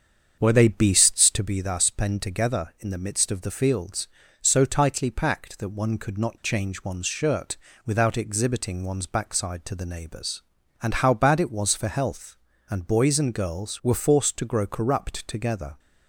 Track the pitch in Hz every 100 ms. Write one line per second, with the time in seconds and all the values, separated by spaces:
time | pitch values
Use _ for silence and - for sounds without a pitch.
0 | _ _ _ _ 113 117 117 - 104 90
1 | - - - - 101 98 95 90 - -
2 | 104 101 104 87 117 120 80 _ 104 90
3 | 95 - - 95 98 - 135 117 82 -
4 | - _ _ _ - 131 135 - 143 -
5 | 127 - 156 107 - - 98 101 110 110
6 | - 98 113 - - 110 98 92 98 90
7 | 87 - 151 107 - - - - - 107
8 | 113 110 107 104 123 123 - 92 92 95
9 | 90 110 - - 90 87 - 92 87 85
10 | 80 82 - - _ _ _ _ 113 -
11 | 131 120 131 156 170 104 101 - 107 139
12 | 127 - - _ _ _ _ 101 87 107
13 | 139 139 139 110 90 85 - - 120 113
14 | - 147 - - 117 113 101 - 113 135
15 | - - - 110 117 110 73 - _ _